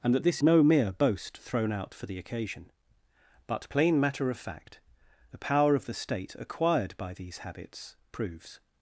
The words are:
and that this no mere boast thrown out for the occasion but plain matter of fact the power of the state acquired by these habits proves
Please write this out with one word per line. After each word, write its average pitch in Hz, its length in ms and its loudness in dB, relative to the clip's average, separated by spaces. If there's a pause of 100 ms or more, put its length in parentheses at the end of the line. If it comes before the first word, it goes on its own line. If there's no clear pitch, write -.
and 120 120 4
that 131 80 0
this 170 180 2
no 165 200 8
mere 147 300 6
boast 113 440 0
thrown 110 340 -2
out 101 220 -6
for - 140 -10
the 98 120 -8
occasion 107 520 -8 (760)
but - 220 -6
plain 156 320 2
matter 135 320 0
of 120 60 -6
fact - 420 -14 (540)
the - 60 -16
power 147 360 4
of - 120 -2
the 117 80 -8
state - 440 -6
acquired 156 580 -2
by 92 160 -8
these 92 260 -12
habits - 580 -14 (160)
proves 85 500 -8 (180)